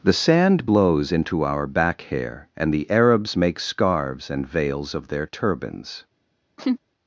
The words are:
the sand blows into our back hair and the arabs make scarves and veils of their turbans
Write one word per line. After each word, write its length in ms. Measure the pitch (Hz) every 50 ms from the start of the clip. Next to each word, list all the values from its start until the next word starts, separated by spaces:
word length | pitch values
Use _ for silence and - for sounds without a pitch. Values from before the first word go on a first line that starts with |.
| -
the 100 | 104 90
sand 540 | - - - 160 170 180 190 196 160 127
blows 460 | 113 104 104 98 90 82 73 73 71
into 320 | 87 82 80 - 92 80 76
our 240 | 71 71 73 73
back 360 | 71 69 87 82 87 85 - -
hair 440 | - 78 65 62 57 58 64 - _ _
and 160 | - 80 78 76
the 160 | 76 73 -
arabs 480 | 101 113 117 120 117 107 104 - -
make 220 | 90 87 87 85
scarves 720 | - - - - - 110 92 90 78 69 67 67 67 - -
and 160 | 73 69 67
veils 480 | 65 73 82 73 71 69 71 73 71 -
of 140 | 78 71
their 180 | - 73 73 76
turbans 800 | - - - - 104 85 62 - 53 50 - - - - - - _ _ _ _ _ _ _ _ _ _ - - 269 247 - _ _ _ _ _